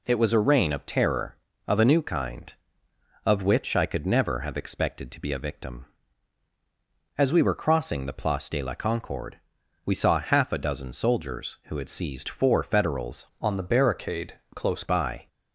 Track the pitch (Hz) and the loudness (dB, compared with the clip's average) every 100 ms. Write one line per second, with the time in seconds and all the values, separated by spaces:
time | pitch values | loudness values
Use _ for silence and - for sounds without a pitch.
0 | - 117 113 110 110 143 82 73 - - | 0 2 4 4 4 4 2 0 -2 0
1 | 95 64 52 _ _ _ - 104 117 160 | 2 0 -4 _ _ _ -2 4 6 4
2 | 151 73 62 60 - - _ _ _ _ | 2 -4 -4 -8 -16 -20 _ _ _ _
3 | _ _ 110 101 95 117 - 95 85 82 | _ _ 0 2 2 2 2 0 0 -2
4 | 85 120 117 62 71 71 - - 78 - | 0 0 0 -2 -4 -6 -6 -2 -4 -4
5 | 64 - 73 67 73 - 69 62 62 _ | -12 -8 -4 -4 -4 -8 -10 -10 -14 _
6 | _ _ _ _ _ _ _ _ _ _ | _ _ _ _ _ _ _ _ _ _
7 | _ - 139 165 110 87 - 160 - 69 | _ 0 2 4 4 2 2 2 2 0
8 | 67 - 80 69 - 76 65 60 110 117 | -4 -4 -2 0 0 -2 -4 -4 -2 -2
9 | - 65 57 - _ _ _ _ - 98 | -4 -8 -8 -14 _ _ _ _ -2 2
10 | 101 80 - 143 127 76 76 71 65 - | 4 2 2 0 2 -2 -2 -4 -2 0
11 | 113 117 76 58 - - - 76 67 - | 0 0 -4 -8 -8 -12 -8 -6 -2 -2
12 | 80 65 - - 135 98 - 107 87 69 | -2 -4 -10 -2 2 2 2 2 2 -2
13 | 60 - - _ 131 98 90 120 135 - | -4 -4 -6 _ -4 -2 0 2 2 0
14 | - 85 87 - _ - 101 87 - 90 | -4 -6 -8 -12 _ -4 -2 -2 -2 -2
15 | 69 57 - _ _ | -2 -6 -16 _ _